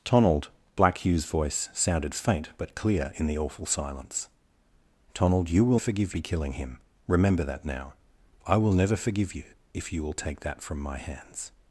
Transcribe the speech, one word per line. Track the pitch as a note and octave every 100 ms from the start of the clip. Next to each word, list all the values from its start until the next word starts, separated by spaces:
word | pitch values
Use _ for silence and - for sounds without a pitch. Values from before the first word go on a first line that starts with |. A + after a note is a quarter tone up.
"Tonald," | - B2 G#2+ D#2 - _ _
Black | - F#2 -
Hugh's | F#2+ E2+
voice | D2+ E2 D2 - -
sounded | - - E2 C#2+
faint | - - G2+ - -
but | D#2+
clear | - A2 F#2+ C#2
in | - D#2
the | D2+
awful | D2 -
silence | - - C#2+ C2+ C2 - - _ _ _ _ _ _ _ _
"Tonald | - F2+ F#2 E2+
you | F2
will | A#2+ A#2+
forgive | - G2+ G2
be | F#2
killing | - E2+ D2
him. | C2 C2 B1+ _ _ -
Remember | F2 G2 F2
that | C#2+ C#2 D2+
now. | C2 C#2 - _ _ _ _ -
I | G2+
will | G#2+
never | F#2 F#2+ G#2+
forgive | - G2+ F#2+
you | D2+ - _ _
if | F2 -
you | E2
will | D2+
take | D#2 D#2 C#2+
that | D2 C#2
from | - D2
my | C#2+ C#2
hands." | - C2+ - - - _ _